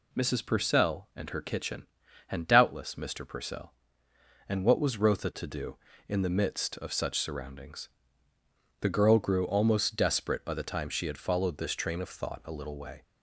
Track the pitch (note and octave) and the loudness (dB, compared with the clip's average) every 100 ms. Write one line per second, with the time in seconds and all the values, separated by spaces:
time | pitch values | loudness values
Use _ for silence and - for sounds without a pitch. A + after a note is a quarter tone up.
0 | _ - B2+ B2+ - A2 - C#3+ F2 E2 | _ -2 0 0 0 0 2 2 2 0
1 | - - E2+ D#2 - - - - - _ | -10 -12 -6 -6 -4 -4 -4 -8 -12 _
2 | _ - - F#2 E2 A#2+ B2 D2 - - | _ -20 -8 -6 6 8 8 2 -10 -8
3 | D2+ - D2 B1+ - - - _ _ _ | -6 -6 -8 -8 -8 -10 -12 _ _ _
4 | _ _ _ _ - G2 G2 A#2+ C#3+ A2 | _ _ _ _ -4 0 4 4 2 4
5 | G#2+ G2+ F#2 - D2 C#2+ C2+ - _ - | 4 4 -2 -6 -8 -6 -8 -10 _ -20
6 | - G2+ F#2+ F2+ F#2+ - - - E2 - | -4 -2 0 2 0 -2 -8 -8 -6 -4
7 | D2 - - C#2+ C2+ C2+ C#2 D2 - _ | -2 -2 -4 -6 -8 -12 -14 -14 -16 _
8 | _ _ _ _ _ _ _ _ G2+ F2+ | _ _ _ _ _ _ _ _ -2 4
9 | G#2 A2+ - F#2 F#2 G2+ A2+ G#2+ - - | 6 6 6 0 2 2 4 2 0 2
10 | F2+ - - C2 - D2 D2 E2+ D2 - | 0 0 -2 -4 -2 -4 -4 -4 -4 -4
11 | E2 D2+ - F2+ F#2 D2+ - - F2+ E2+ | -4 -4 -2 0 0 -2 -6 -4 -4 -4
12 | F2+ - - - - D#2 D2 C#2+ C2+ C#2 | -6 -6 -8 -8 -10 -8 -8 -8 -10 -14
13 | _ _ | _ _